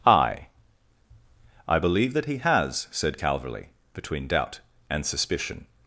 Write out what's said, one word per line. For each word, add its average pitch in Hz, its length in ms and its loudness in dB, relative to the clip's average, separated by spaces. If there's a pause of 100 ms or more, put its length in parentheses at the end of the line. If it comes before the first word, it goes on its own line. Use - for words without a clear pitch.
"I... 71 420 6 (1200)
I 82 120 4
believe 92 360 2
that 147 120 -2
he 143 120 -4
has," 120 540 0
said 76 260 -2
Calverley, 65 520 -4 (260)
between 71 340 -6
doubt 73 320 0 (300)
and 73 160 -2
suspicion. - 640 -6 (180)